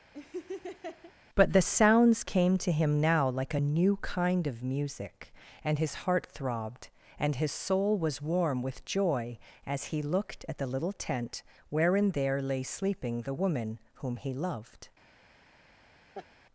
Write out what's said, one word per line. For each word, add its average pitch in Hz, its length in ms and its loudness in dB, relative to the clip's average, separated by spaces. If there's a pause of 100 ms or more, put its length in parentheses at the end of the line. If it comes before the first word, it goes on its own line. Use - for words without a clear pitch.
(1300)
But 160 200 6
the 185 80 8
sounds 226 600 6
came 185 340 2
to 180 140 0
him 147 280 2
now 156 280 4
like 131 260 -2
a 147 60 2
new 165 420 2
kind 180 480 0
of 117 140 -6
music, 135 720 -6 (300)
and 151 160 0
his 156 160 -2
heart - 320 0
throbbed 117 640 -6 (340)
and 147 120 0
his 147 180 -2
soul 196 460 0
was 156 240 -2
warm 151 400 0
with 131 240 -6
joy 127 500 0 (300)
as 139 220 -6
he 151 120 -2
looked 160 480 -2
at - 120 -8
the 135 80 -4
little 135 260 -4
tent 123 500 -6 (260)
wherein 180 440 2
there 139 280 0
lay 135 220 -2
sleeping 123 600 -4
the 135 120 -6
woman 135 460 -2 (220)
whom 123 180 -4
he 135 160 -6
loved. 135 560 -8 (1600)